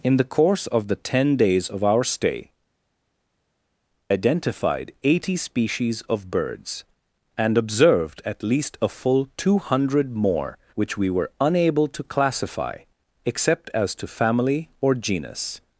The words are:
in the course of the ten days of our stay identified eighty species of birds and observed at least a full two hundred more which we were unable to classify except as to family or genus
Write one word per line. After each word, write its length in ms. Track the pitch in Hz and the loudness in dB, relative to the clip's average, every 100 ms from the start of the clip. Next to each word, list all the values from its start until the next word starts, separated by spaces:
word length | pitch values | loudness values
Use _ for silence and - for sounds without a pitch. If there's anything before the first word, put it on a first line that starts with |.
in 140 | 127 131 | 2 2
the 120 | 127 | 2
course 360 | - 165 196 | 4 4 2
of 220 | - 117 104 | 0 -2 -2
the 80 | |
ten 400 | 101 - 127 143 | -6 -2 0 2
days 340 | 139 104 92 87 | 4 4 2 0
of 140 | 101 | -2
our 200 | 101 113 | 2 2
stay 460 | 127 - 85 62 - _ _ _ _ _ _ _ _ _ _ _ _ _ _ _ _ | 0 -2 -2 -4 -12 _ _ _ _ _ _ _ _ _ _ _ _ _ _ _ _
identified 840 | 98 110 165 - - 90 69 65 _ | 0 2 0 -4 -2 -2 -2 -8 _
eighty 320 | 135 170 - 180 | 0 0 0 -6
species 640 | - - 113 - 120 110 - | -4 -2 -2 -2 -4 -4 -4
of 220 | 110 92 | -6 -2
birds 560 | 92 67 53 - - - _ _ _ _ - | -4 -4 -8 -12 -16 -16 _ _ _ _ -2
and 220 | 113 113 | 2 2
observed 640 | 110 107 165 104 80 - | 0 4 6 6 0 -6
at 180 | 107 107 | -10 -6
least 360 | 104 135 143 - | -2 -2 -2 -4
a 80 | 104 | -4
full 400 | - 127 131 135 - | -2 0 0 0 -2
two 220 | 185 202 | 0 0
hundred 580 | - 131 139 143 135 113 | 2 0 2 0 0 0
more 420 | 101 82 67 - _ | 0 0 -4 -10 _
which 220 | - 104 - | -4 -4 0
we 140 | 92 | 0
were 220 | 90 80 _ | 0 -2 _
unable 500 | 143 180 170 151 151 | 0 2 2 2 -2
to 140 | - | -4
classify 760 | 139 - 135 - - - 62 50 _ _ _ _ - | -6 0 0 0 -6 -6 -6 -8 _ _ _ _ -6
except 420 | - - 165 - | -2 0 0 -2
as 220 | 113 98 - | -2 -2 -4
to 100 | - | -12
family 640 | - 113 120 127 147 160 _ | -2 0 2 0 -2 -6 _
or 140 | 135 | 0
genus 680 | 127 104 90 62 - - - _ | 0 -2 -4 -4 -10 -12 -12 _